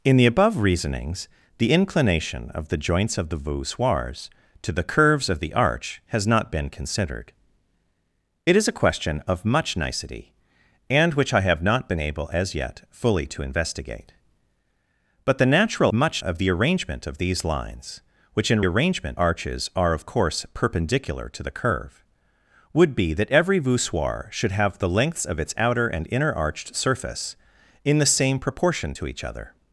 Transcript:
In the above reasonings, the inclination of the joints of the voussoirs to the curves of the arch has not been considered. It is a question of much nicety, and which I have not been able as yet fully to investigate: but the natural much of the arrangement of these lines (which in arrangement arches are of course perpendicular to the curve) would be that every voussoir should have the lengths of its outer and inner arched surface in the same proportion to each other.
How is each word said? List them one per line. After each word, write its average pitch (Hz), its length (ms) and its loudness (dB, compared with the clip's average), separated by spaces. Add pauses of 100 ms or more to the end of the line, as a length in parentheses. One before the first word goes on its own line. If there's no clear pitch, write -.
In 131 140 6
the 127 80 10
above 190 320 4
reasonings, 80 680 0 (320)
the 123 120 2
inclination 117 840 2
of 78 140 -6
the 87 80 0
joints 90 420 0
of 82 100 -4
the 85 80 -4
voussoirs 71 920 -4 (340)
to - 80 -6
the 85 120 -2
curves 151 460 2
of 80 100 0
the - 140 -6
arch 85 540 -2
has 104 180 -2
not 113 260 2
been 71 180 -4
considered. 73 600 -6 (1160)
It 180 80 4
is 214 120 4
a 220 120 -4
question 80 480 0
of 92 180 -2
much 131 320 0
nicety, 64 560 -8 (560)
and 156 240 4
which 139 220 0
I 101 60 6
have 87 200 2
not 110 260 0
been 90 120 -2
able 73 340 -4
as 90 220 -2
yet 65 340 -6
fully 90 380 0
to - 160 -10
investigate: 69 720 -6 (1080)
but 135 140 0
the 131 80 4
natural 147 480 2
much 139 320 0
of 87 140 -4
the 92 120 2
arrangement 92 560 0
of 71 120 -8
these 90 260 -2
lines 62 560 -6 (360)
(which 110 160 0
in 110 140 4
arrangement 95 560 0
arches 82 580 0
are 87 180 2
of 78 120 -2
course - 480 0
perpendicular 82 800 -2
to - 120 -16
the - 80 -6
curve) 67 540 -4 (680)
would 151 220 4
be 82 180 2
that 104 200 0
every 175 260 4
voussoir 85 720 -2
should - 220 -2
have 101 260 0
the 95 100 0
lengths 117 360 0
of 80 160 -4
its 73 160 -4
outer 120 320 0
and 80 240 -4
inner 143 200 0
arched - 440 -6
surface - 580 -4 (480)
in 147 160 4
the 143 80 4
same 135 320 2
proportion 135 560 -2
to 69 160 -8
each - 160 -10
other. 57 300 -10 (200)